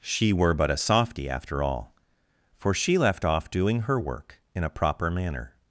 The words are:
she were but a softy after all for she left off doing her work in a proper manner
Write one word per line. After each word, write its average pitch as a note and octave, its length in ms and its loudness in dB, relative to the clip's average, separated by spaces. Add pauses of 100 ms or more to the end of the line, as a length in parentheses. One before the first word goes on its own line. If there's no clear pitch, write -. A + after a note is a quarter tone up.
she A2 300 2
were F2 220 4
but D2 160 2
a C#2+ 60 0
softy A2 520 0
after C2 320 -4
all C2 320 -4 (640)
for G2 160 0
she F3 240 2
left A#2 260 2
off D#2+ 280 0
doing G#2 300 0
her B2+ 180 -2
work C#2 400 -8 (160)
in F2 80 -2
a D#2 60 -2
proper E2 420 -2
manner F2 420 -4 (160)